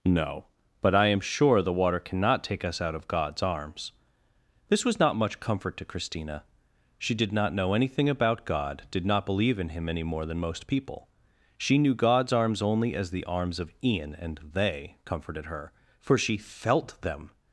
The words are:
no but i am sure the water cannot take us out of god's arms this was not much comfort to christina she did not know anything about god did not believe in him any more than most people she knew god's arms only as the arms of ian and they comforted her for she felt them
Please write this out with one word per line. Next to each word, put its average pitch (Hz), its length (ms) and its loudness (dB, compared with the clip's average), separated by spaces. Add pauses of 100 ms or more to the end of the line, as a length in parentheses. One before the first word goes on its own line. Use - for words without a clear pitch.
no 78 440 2 (340)
but 95 140 4
i 104 140 6
am 101 100 4
sure 123 420 4
the 90 100 0
water 90 280 2
cannot 101 440 0
take - 220 -6
us 87 160 -4
out 80 140 -4
of 80 120 -10
god's 78 360 -2
arms 78 480 -6 (760)
this 208 160 2
was 240 160 -2
not 151 160 4
much 107 240 -2
comfort 95 380 -4
to 80 80 -12
christina 76 580 -8 (540)
she - 160 -4
did 110 180 0
not 104 220 0
know 95 220 2
anything 131 340 2
about 120 340 0
god 71 460 -4
did 90 160 -2
not 101 220 2
believe 104 320 2
in 85 100 -4
him 82 180 -6
any 82 140 -2
more 80 240 -4
than 82 140 -4
most 85 260 -4
people - 420 -6 (480)
she - 220 2
knew 143 160 4
god's 120 400 2
arms 110 300 2
only 110 320 2
as 92 160 -2
the 90 140 -4
arms 90 340 -2
of 82 240 -6
ian 80 320 0
and 80 240 -8 (140)
they 80 500 -2
comforted 78 440 -6
her 76 260 -10 (260)
for - 180 2
she 107 200 0
felt - 640 -4
them 73 320 -8 (200)